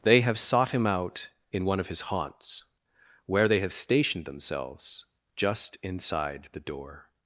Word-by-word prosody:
They 120 +3 +9
have 115 -2 +2
sought 125 +2 +4
him 120 -4 +2
out 90 -3 -1 0.2
in 95 - -2
one 95 0 +1
of 95 - -3
his - - 0
haunts, - - -4 0.6
where 100 +3 +5
they 110 -2 +5
have 95 -1 -3
stationed 125 - +2
themselves 70 0 -3 0.3
just 100 +1 -1
inside 80 -7 -3
the - - -10
door. 70 0 -12
95 Hz, 155 wpm, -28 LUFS, 85-110 Hz, 0.6 s, They